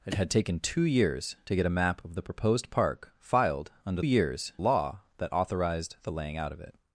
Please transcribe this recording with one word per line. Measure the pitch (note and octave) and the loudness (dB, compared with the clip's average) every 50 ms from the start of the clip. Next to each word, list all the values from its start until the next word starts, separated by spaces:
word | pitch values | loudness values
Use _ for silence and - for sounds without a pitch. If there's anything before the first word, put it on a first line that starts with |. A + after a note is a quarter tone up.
| _ | _
It | G2 F#2 | -4 -2
had | G2 F#2+ E2 | -2 -2 2
taken | - A2 G#2+ - F2 E2 | 2 2 2 2 -2 -2
two | - - - E3+ E3+ | -2 -2 0 2 2
years | E3 C#3 B2 G#2+ E2 C2+ C2 - - - _ _ | 4 4 4 4 4 2 -2 -6 -10 -12 _ _
to | - G2+ | -2 0
get | F#2 F2+ | 2 2
a | F2 | 2
map | F2 F2+ F2+ F2+ F2 - - | 2 4 2 2 2 -2 -8
of | E2+ E2+ | -8 -8
the | F2+ - | -8 -8
proposed | - - - - A2 A2+ B2 - - | -8 -8 -2 2 2 2 2 0 -2
park | - C3 G#2 D#2 B1+ - - - _ _ | 0 2 2 2 0 -4 -12 -20 _ _
filed | _ - - B2 B2 E2+ C#2+ C#2 D#2 - _ _ _ | _ 0 2 4 4 2 0 -2 -6 -10 _ _ _
under | G2 F#2 E2+ | -4 -2 0
years | - C#3+ B2+ A2+ E2+ C#2 B1+ - - - _ | 2 2 4 4 4 2 -2 -6 -10 -12 _
law | - F2 A2+ C#3 G2+ D2 C#2 - G2 _ _ _ | -2 0 2 2 2 0 -2 -6 -12 _ _ _
that | - F2+ D#2+ | -10 -8 -2
authorized | - F2 F#2 - G2+ F2+ F2 E2+ E2+ E2 E2 - - _ - | 0 -2 0 0 0 -2 0 0 -2 -4 -6 -8 -12 _ -10
the | - | -8
laying | D#2+ D#2+ D2+ D2+ D2+ | -6 -6 -6 -6 -6
out | D#2 D#2 D2 | -6 -6 -6
of | D2+ D#2+ | -8 -12
it. | - - - _ _ _ | -16 -18 -18 _ _ _